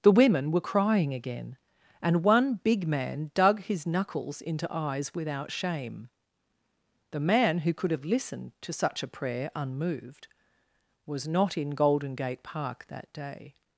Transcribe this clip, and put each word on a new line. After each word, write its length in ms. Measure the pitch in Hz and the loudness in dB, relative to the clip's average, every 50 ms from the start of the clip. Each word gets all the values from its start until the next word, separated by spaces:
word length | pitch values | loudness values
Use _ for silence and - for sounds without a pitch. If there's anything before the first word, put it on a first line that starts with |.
| - | 8
The 80 | 208 | 8
women 400 | 190 220 262 269 180 135 135 151 | 8 10 8 8 6 4 2 0
were 100 | 160 175 | 0 0
crying 540 | - - - 202 196 214 220 202 160 139 135 | -2 0 0 2 2 4 2 2 2 0 -2
again, 440 | 123 117 127 120 120 117 117 127 _ _ _ _ _ _ _ _ _ | -4 -6 -8 -8 -8 -10 -12 -14 _ _ _ _ _ _ _ _ _
and 220 | - 170 165 170 165 | 0 2 2 4 6
one 320 | 202 214 240 262 277 247 | 6 6 6 4 2 -2
big 320 | 185 _ 220 233 202 175 | 0 _ 2 2 2 2
man 440 | 160 151 139 127 127 127 139 156 147 _ | -2 0 -2 -2 -4 -4 -6 -8 -4 _
dug 260 | - 185 196 208 208 | 4 6 6 4 2
his 240 | 185 - 208 165 - | -2 -4 -6 -4 -2
knuckles 560 | 170 165 185 190 - - 151 117 135 143 - | -2 -2 -2 -2 -2 -4 -6 -6 -6 -10 -8
into 300 | - - 160 147 170 - - | -6 -6 -4 -4 -4 -4 -4
eyes 400 | 160 156 147 135 139 143 - - | -4 -4 -4 -4 -4 -6 -6 -6
without 380 | 175 160 151 143 139 147 - | -6 -6 -4 -6 -6 -8 -8
shame. 580 | - - - 180 170 147 131 113 110 110 110 120 _ _ _ _ _ _ _ _ _ _ _ _ _ _ _ _ _ _ _ _ | -6 -4 -4 -4 -4 -4 -6 -8 -10 -12 -14 -16 _ _ _ _ _ _ _ _ _ _ _ _ _ _ _ _ _ _ _ _
The 80 | - 151 | -6 -2
man 400 | 147 170 208 247 254 180 156 175 | 2 2 4 4 4 2 2 2
who 140 | 147 170 156 | 0 0 0
could 180 | - - 170 | 0 0 -2
have 140 | 165 135 135 | -2 -2 0
listened 480 | 160 220 262 - - - 123 123 123 _ _ | -2 -2 -2 -2 -6 -10 -10 -12 -14 _ _
to 100 | - - | -10 -10
such 320 | 160 - - 147 - - - | -4 -2 -2 -2 -2 -4 -10
a 40 | |
prayer 440 | 131 - - 147 127 120 123 139 147 _ | -10 -8 -6 -6 -4 -4 -4 -6 -6 _
unmoved 720 | - 139 131 127 135 160 180 160 123 107 120 143 _ - _ _ _ _ _ _ _ _ _ _ _ _ _ _ _ _ | -8 -6 -6 -4 -4 -4 -4 -4 -6 -10 -16 -18 _ -20 _ _ _ _ _ _ _ _ _ _ _ _ _ _ _ _
was 220 | - 147 135 123 | -8 -8 -6 -4
not 300 | 156 160 180 196 185 - | 0 2 2 2 2 0
in 140 | 165 147 147 | -4 -4 -4
Golden 440 | 143 139 151 147 143 147 143 139 131 | 0 4 4 4 4 2 0 -4 -6
Gate 280 | 123 135 127 127 - - | -4 -4 -4 -6 -8 -12
Park 420 | - - 156 147 127 120 _ - | -12 -8 -6 -6 -6 -8 _ -12
that 240 | _ - 131 - _ - | _ -12 -12 -12 _ -14
day. 420 | 156 143 139 - - - 139 _ _ _ _ _ | -12 -12 -10 -12 -14 -16 -20 _ _ _ _ _